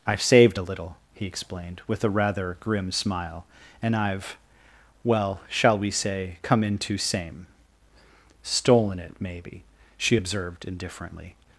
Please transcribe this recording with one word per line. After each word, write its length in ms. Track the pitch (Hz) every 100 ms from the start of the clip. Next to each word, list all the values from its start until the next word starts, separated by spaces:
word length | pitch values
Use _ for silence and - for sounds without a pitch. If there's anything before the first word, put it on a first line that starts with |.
| -
"I've 140 | 104
saved 380 | - 123 120 98
a 60 |
little," 340 | 90 90 85 - _
he 120 | -
explained, 560 | 98 - - 90 87 87 -
with 160 | 110
a 60 | 113
rather 480 | 101 104 101 92 87
grim 300 | 110 104 92
smile, 540 | - 104 92 85 82 - - - -
"and 120 | 113
I've 420 | 110 104 95 - - _ _ - - _ _
well, 380 | 120 110 98 90 -
shall 300 | - 120 104
we 120 | 101
say 480 | - 104 98 92 87
come 220 | - 120
into 340 | 107 101 - 101
same?" 480 | - 98 85 76 90 _ _ _ _ _ - - _ _
"Stolen 580 | - - - 120 104 90
it, 160 | 82 -
maybe," 440 | 98 87 87 - - _ - -
she 200 | -
observed 500 | 117 92 104 87 87
indifferently. 680 | - 90 90 - 85 82 85 - _